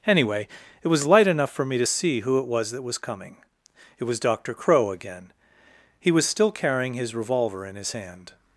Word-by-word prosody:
Anyway, 115 - +3 0.4
it - - -2
was 160 -3 +2
light 205 +6 +8
enough 150 -7 +1
for 145 - -3
me 130 -1 -2
to 120 0 +1
see 130 -4 +1
who 130 +1 +1
it 135 - -1
was 115 -2 -3
that 130 +2 -9
was 120 -1 -5
coming. - - -11 0.6
It 125 - -6
was 120 -2 -3
Doctor 115 -3 -2
Crow 100 - +3
again. 90 0 -14 0.7
He 175 - +2
was 160 -2 +4
still 215 +6 +2
carrying 130 -9 -2
his 120 -2 -6
revolver 115 -4 -3
in 95 0 -14
his 100 -1 -5
hand. 90 -5 -12
125 Hz, 205 wpm, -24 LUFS, 110-145 Hz, 0.7 s, light